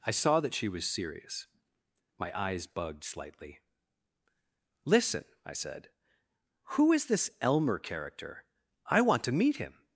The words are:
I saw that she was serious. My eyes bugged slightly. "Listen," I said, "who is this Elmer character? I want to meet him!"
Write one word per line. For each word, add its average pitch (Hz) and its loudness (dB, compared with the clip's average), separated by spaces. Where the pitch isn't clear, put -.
I 113 0
saw 151 4
that 147 -2
she - -2
was 90 -4
serious. - -8
My - -6
eyes 95 -4
bugged 78 -8
slightly. 73 -12
"Listen," 160 2
I - -10
said, - -10
"who 302 4
is 311 4
this - 0
Elmer 131 2
character? - -8
I 190 4
want 220 2
to 123 0
meet 226 2
him!" 71 -10